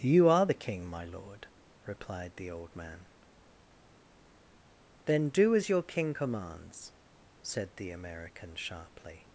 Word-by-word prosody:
"You 165 +6 +9
are 180 +4 +7
the - - +2
king, 90 -3 -8
my 85 0 -10
lord," 100 +4 -15 0.4
replied 90 -1 -10
the 90 -2 -10
old 85 0 -13
man. 85 +2 -14 2.0
"Then 150 -1 +3
do 210 +8 +6
as 205 -1 +2
your 180 -2 +4
king 165 -4 -2
commands," 105 - -7 0.5
said - - -6
the 95 -3 -9
American 85 -1 -13
sharply. - - -11
95 Hz, 130 wpm, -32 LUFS, -, 2.0 s, You